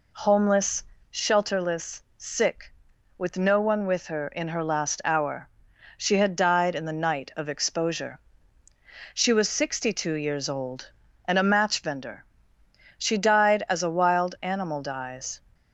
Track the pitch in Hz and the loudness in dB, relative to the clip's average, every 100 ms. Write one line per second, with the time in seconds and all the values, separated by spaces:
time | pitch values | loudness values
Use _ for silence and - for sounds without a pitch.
0 | _ - 208 208 202 202 196 - - - | _ -2 4 4 6 2 2 -6 -10 -20
1 | _ - - 214 208 196 175 170 - - | _ -6 2 2 2 -2 -2 -4 -8 -16
2 | _ _ - - 214 - - - _ _ | _ _ -10 0 0 0 -20 -20 _ _
3 | _ - 180 185 190 208 214 214 196 180 | _ -8 -6 0 2 4 2 0 0 -2
4 | - 156 147 - 165 165 160 151 147 - | -2 -6 -6 -6 -6 -4 -2 -2 -2 -4
5 | - 160 147 131 - _ _ _ - - | 0 0 0 -6 -14 _ _ _ -20 -8
6 | - 196 202 175 180 175 175 156 160 156 | 0 2 2 2 2 4 2 -2 -6 -2
7 | 165 143 135 - 147 143 - 165 165 160 | -2 -2 -6 -10 -8 -4 -4 -2 -2 -2
8 | 131 127 _ _ _ _ _ _ _ - | -8 -12 _ _ _ _ _ _ _ -20
9 | - - - 220 208 - 302 - 233 - | -14 -2 2 4 2 0 -2 0 -2 -2
10 | 175 156 147 143 135 139 127 127 - _ | -4 -4 -4 -4 -4 -4 -6 -10 -14 _
11 | _ _ - 185 196 208 208 - 160 139 | _ _ 0 2 4 4 2 -2 -4 -6
12 | 127 101 _ _ _ _ _ _ - _ | -10 -14 _ _ _ _ _ _ -20 _
13 | - 214 214 214 208 208 - 175 170 165 | -2 2 4 6 6 4 0 -2 0 2
14 | 180 175 180 - 185 196 175 147 143 135 | 4 4 0 -4 -6 -4 -4 -6 -6 -8
15 | 131 127 - - _ _ _ | -8 -10 -12 -12 _ _ _